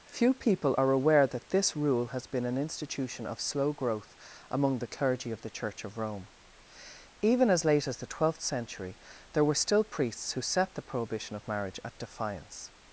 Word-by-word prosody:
Few 245 +2 +3
people 190 - +2
are 135 0 +4
aware 140 +1 +6
that 125 -1 -8
this 190 -2 +3
rule 135 -5 +1
has 130 -1 -7
been 125 -2 -2
an 125 +1 -2
institution 140 -3 -4
of 115 - -7
slow 145 +1 0
growth 115 -7 -4 0.3
among 135 -1 +1
the 120 - -5
clergy 125 0 -1
of 110 - -7
the 110 - -9
Church 110 0 -7
of 110 +2 -10
Rome. 105 -4 -6 0.9
Even 240 +1 +5
as 170 -2 +4
late 150 -2 +4
as 125 - -3
the - - -10
twelfth 160 0 0
century, 110 -8 -4 0.4
there 150 - +4
were 150 -1 +2
still 210 +6 +5
priests 135 - -3
who 130 - -5
set 185 +5 +1
the - - -6
prohibition 110 -4 -5
of 105 - -11
marriage 100 -3 -4
at - - -11
defiance." - - -8
135 Hz, 190 wpm, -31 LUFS, 115-155 Hz, 0.9 s, aware